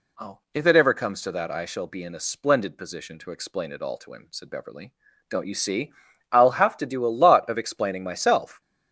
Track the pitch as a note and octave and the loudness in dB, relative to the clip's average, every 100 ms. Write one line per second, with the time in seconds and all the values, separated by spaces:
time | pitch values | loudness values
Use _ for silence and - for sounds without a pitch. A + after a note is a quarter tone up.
0 | _ - G#2 G2 _ D3 E3 E3 C3+ A#2 | _ -18 -18 -18 _ 0 6 8 6 2
1 | A2 F#2+ G2 F2 E2 D#2 E2+ - F2 F#2+ | -4 -4 -6 -6 -6 -6 -8 -8 -8 -10
2 | F2 E2 - - C#3+ C3+ F#2+ - E2+ E2 | -12 -10 -10 -4 2 2 2 -10 -14 -14
3 | - D#2+ - E2 - F#2+ D#2+ C#2+ C#2 A#1 | -14 -16 -14 -12 -8 -8 -8 -8 -8 -8
4 | - A#1 _ - C2+ C#2 - B1+ A2+ _ | -12 -20 _ -18 -12 -12 -12 -18 -20 _
5 | _ _ _ G2 E2 G2+ - G2 D3+ _ | _ _ _ -6 -6 -6 -4 -4 -6 _
6 | _ _ _ B2 B2+ B2+ G#3 - C3+ C3 | _ _ _ 6 6 4 0 0 -8 -4
7 | A#2+ A2+ F3 B2 - A2+ - - G2+ F#2+ | -4 4 6 6 4 -6 -8 -4 -4 -4
8 | F#2 F2+ A#3+ A#3 - - _ _ _ | -8 -2 0 0 -2 -20 _ _ _